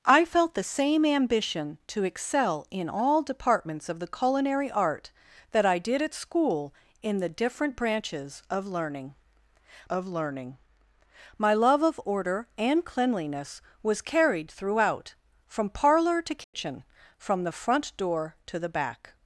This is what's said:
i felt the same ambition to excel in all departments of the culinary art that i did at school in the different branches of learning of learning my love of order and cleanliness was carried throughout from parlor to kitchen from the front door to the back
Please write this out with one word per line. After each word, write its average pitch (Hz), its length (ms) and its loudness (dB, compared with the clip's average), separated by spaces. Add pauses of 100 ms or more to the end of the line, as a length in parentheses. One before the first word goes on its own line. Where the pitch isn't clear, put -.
i 294 200 8
felt 339 300 2
the 196 80 -2
same 302 420 2
ambition 226 720 0 (100)
to 208 160 -4
excel 185 680 -2
in 180 180 -4
all 277 320 2
departments 214 680 -2
of 165 120 -6
the 170 80 -8
culinary 277 640 0
art 170 400 -2 (400)
that 220 120 2
i 185 140 4
did 233 240 0
at 311 140 -4
school 175 580 -2 (300)
in 208 160 -2
the 180 100 -2
different 247 460 -4
branches 214 760 -4
of 196 160 -4
learning 147 480 -6 (760)
of 185 160 -4
learning 139 500 -6 (800)
my 214 160 2
love 254 300 4
of 320 200 0
order 196 540 -4
and 277 260 2
cleanliness 165 760 -2 (200)
was 214 200 0
carried 254 500 2
throughout 196 640 0 (320)
from 208 220 -4
parlor 330 520 4
to 339 140 -8
kitchen - 480 -10 (340)
from 185 280 -2
the 165 80 -4
front - 420 -2
door 160 400 -2 (120)
to 175 120 -6
the 170 100 -4
back 143 440 -6 (120)